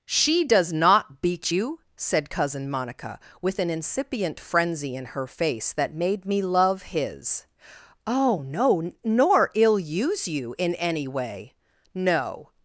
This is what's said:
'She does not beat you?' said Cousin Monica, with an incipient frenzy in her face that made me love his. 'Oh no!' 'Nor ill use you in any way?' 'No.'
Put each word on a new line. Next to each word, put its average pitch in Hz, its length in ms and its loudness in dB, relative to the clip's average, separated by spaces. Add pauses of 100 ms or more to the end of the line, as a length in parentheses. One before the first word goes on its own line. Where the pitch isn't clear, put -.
'She 330 380 2
does 190 300 4
not 165 480 4
beat 175 300 -2
you?' 233 300 -2 (160)
said - 360 -2
Cousin 139 400 -4
Monica, 127 480 -8 (240)
with 185 160 -2
an 170 120 0
incipient 185 720 -4
frenzy 165 540 0
in 131 120 -8
her 135 200 -6
face 135 460 -4
that 147 220 -2
made 180 300 -2
me 202 180 0
love 185 420 2
his. 107 640 -6 (600)
'Oh 240 400 0
no!' 175 460 0 (120)
'Nor 247 500 4
ill 220 260 4
use 190 480 -2
you 131 300 -4
in 175 180 0
any 160 320 -2
way?' 120 460 -6 (400)
'No.' 147 560 -2 (140)